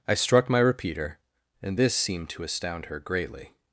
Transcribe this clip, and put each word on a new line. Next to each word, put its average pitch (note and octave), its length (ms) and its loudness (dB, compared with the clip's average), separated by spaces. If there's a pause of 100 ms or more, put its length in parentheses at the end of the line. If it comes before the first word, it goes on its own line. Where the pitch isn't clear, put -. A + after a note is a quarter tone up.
I - 80 4
struck B2+ 340 4
my B2+ 80 4
repeater, G2+ 600 0 (420)
and F#2+ 160 -4
this B2 180 4
seemed E2+ 380 -4
to E2+ 140 -8
astound E2+ 400 -6
her D2+ 160 -10
greatly. - 500 -6 (220)